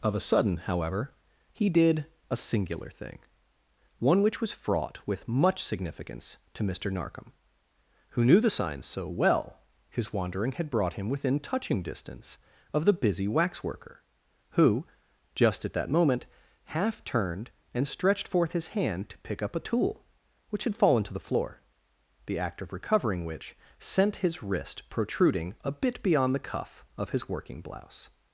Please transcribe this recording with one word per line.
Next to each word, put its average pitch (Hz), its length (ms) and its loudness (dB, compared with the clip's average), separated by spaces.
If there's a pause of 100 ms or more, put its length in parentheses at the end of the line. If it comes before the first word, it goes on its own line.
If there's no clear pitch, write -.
Of 104 120 0
a 98 100 -2
sudden, 104 320 4
however, 90 560 -2 (380)
he 202 180 0
did 165 380 4 (220)
a 123 80 -2
singular 90 520 -2
thing, - 300 -14 (800)
one 165 240 4
which 208 180 0
was 220 100 -4
fraught - 540 -2
with - 220 -4
much 139 360 2
significance - 760 -6 (180)
to - 80 -2
Mister 95 260 -2
Narkom, - 440 -6 (760)
who 120 140 2
knew 151 140 8
the 220 100 4
"signs" 73 380 -2
so 90 200 -4
well. 120 520 0 (320)
His 110 200 -4
wandering 95 420 -2
had 156 180 -4
brought 98 220 2
him 98 160 -4
within 139 300 0
touching 147 440 -2
distance - 560 -8 (340)
of 151 120 0
the 190 120 4
busy 98 300 0
waxworker, 135 720 -4 (540)
who, 139 360 4 (480)
just 110 300 4
at 98 80 -4
that 82 180 -2
moment, 151 340 4 (520)
half 208 260 -2
turned 98 480 -2 (200)
and 135 160 0
stretched - 400 0
forth 170 260 0
his 170 140 -2
hand 104 420 -2
to - 100 -16
pick - 240 -6
up 104 120 -4
a 165 100 -4
tool - 380 0 (460)
which - 140 -4
had 202 120 0
fallen 139 280 6
to - 100 -6
the - 140 -6
floor, 110 340 -2 (640)
the 92 140 -2
act 87 200 -4
of 92 140 -8
recovering 101 500 0
which 80 320 -8 (220)
sent - 480 0
his 165 160 -2
wrist - 480 -4
protruding 107 640 2 (120)
a 143 80 -2
bit - 280 -2
beyond 135 320 2
the 139 140 -4
cuff - 380 -8 (120)
of 104 120 -4
his - 180 -2
working 78 320 -8
blouse. - 480 -14 (260)